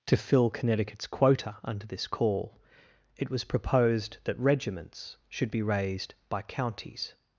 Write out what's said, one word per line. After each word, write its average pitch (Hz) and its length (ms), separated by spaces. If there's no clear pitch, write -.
To 123 100
fill 123 320
Connecticut's 110 580
quota 131 560
under 107 220
this 104 220
call, - 520
it 131 120
was 127 140
proposed 117 800
that - 140
regiments 107 800
should 117 220
be 110 120
raised 98 520
by 101 140
counties. - 720